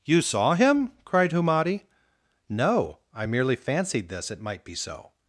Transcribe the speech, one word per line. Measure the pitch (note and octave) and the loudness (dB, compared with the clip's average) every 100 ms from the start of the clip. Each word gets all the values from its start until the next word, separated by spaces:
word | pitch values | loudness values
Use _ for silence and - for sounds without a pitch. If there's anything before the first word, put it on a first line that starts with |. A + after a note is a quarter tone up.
"You | - E3+ | 2 2
saw | - G#2 A#2 | 2 2 2
him?" | E3+ C4 C#4+ B3+ _ | 4 4 4 0 _
cried | - F#3 F3+ | 0 2 2
Humadi. | E3+ E3+ D#3+ E3 G3+ _ _ _ _ _ _ _ | 2 2 2 0 -4 _ _ _ _ _ _ _
"No, | G#2 D3+ A#3 E2 D2+ _ | 0 2 2 -2 -8 _
I | A2+ | -8
merely | A2 A#2+ C3 | -4 0 0
fancied | B2 - D3+ F#3 B2 F2+ | -2 -2 -2 -2 -4 -6
this | F2+ - | -10 -10
it | G2+ | -10
might | G#2+ G2 | -10 -10
be | - | -12
so." | E2+ - C2 G#1+ _ | -10 -10 -12 -16 _